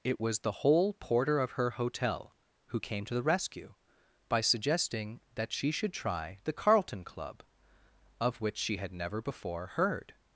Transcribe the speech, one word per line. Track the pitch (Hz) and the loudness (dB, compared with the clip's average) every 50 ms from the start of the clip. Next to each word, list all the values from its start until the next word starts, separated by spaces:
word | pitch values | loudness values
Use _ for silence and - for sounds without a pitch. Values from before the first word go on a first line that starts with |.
| _ | _
It | 127 127 - | -2 -2 0
was | 110 113 107 - | 0 -2 -2 0
the | - 110 | -2 -2
whole | 101 - - 139 151 165 185 208 202 | -2 2 4 6 6 6 4 2 -2
porter | _ - - 117 120 135 147 151 143 | _ -2 2 2 2 4 4 2 2
of | 131 123 | 0 0
her | - - 123 123 | 0 -2 -2 0
hotel | - - 120 120 - - 127 113 85 - - - _ _ _ _ _ _ _ | 0 -2 -2 -2 0 0 0 0 0 -2 -6 -14 _ _ _ _ _ _ _
who | _ - 113 | _ -4 -4
came | - - 110 101 107 | -2 -2 -4 -6 -4
to | - 120 | -2 -2
the | 123 | 0
rescue, | 123 147 170 190 - - - - 85 - - _ _ _ _ _ _ _ _ _ _ _ | 2 2 2 2 0 -6 -8 -10 -14 -14 -18 _ _ _ _ _ _ _ _ _ _ _
by | 120 113 | 0 2
suggesting | 110 - - 113 110 139 160 - - - - 110 107 107 113 - _ _ - | 4 4 2 2 2 0 2 2 0 -2 -2 -4 -4 -6 -10 -14 _ _ -6
that | - 113 - | -6 -4 -4
she | - - - 143 | -2 0 0 0
should | 156 - - 202 - | 0 0 -2 -2 -2
try | - - 110 90 82 78 80 95 - _ | -2 -2 -2 0 0 -4 -6 -10 -6 _
the | - 151 | -6 -6
Carlton | - - 208 220 214 180 - - 95 87 | 2 6 6 6 6 6 0 -8 -10 -10
Club, | - - - 76 62 - - - _ _ _ _ _ - - - - _ _ _ - _ _ | -10 -10 -8 -8 -8 -10 -14 -20 _ _ _ _ _ -20 -20 -20 -20 _ _ _ -20 _ _
of | 113 120 - - | -2 -2 0 0
which | 110 107 - | -2 -2 -2
she | - - - 107 | -2 -4 -2 -2
had | 92 98 92 | -2 -4 -6
never | 92 87 87 87 98 110 | -4 -6 -4 -4 -4 -4
before | 113 143 135 - - 92 85 85 90 | -4 -4 -8 -6 -6 -4 -4 -4 -6
heard. | - - - 180 202 151 95 - - - _ _ _ _ | -4 0 0 0 0 0 -4 -8 -12 -20 _ _ _ _